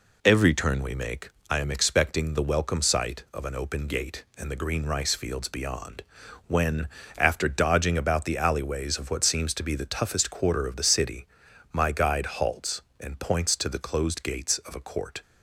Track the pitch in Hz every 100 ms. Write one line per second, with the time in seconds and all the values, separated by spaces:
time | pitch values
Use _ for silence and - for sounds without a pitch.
0 | _ _ 104 107 98 73 80 67 65 64
1 | 58 60 - _ _ 76 71 67 - 85
2 | 78 80 78 73 71 76 76 82 - 64
3 | 60 69 - - 69 65 69 73 73 65
4 | 65 - - - 76 64 80 82 73 71
5 | 69 - - 65 67 65 67 64 - -
6 | - - - - - 85 82 78 73 -
7 | - - 80 - 76 71 80 87 87 85
8 | 73 78 80 71 82 76 69 69 69 71
9 | 69 78 - 80 80 - 78 73 69 -
10 | - - - - 90 76 65 64 - -
11 | 67 60 - _ - - - 80 78 76
12 | 76 71 69 - 62 - - - _ _
13 | 69 69 - 85 85 - 71 - - 78
14 | 82 80 - 65 - - - 65 - -
15 | 50 - _ _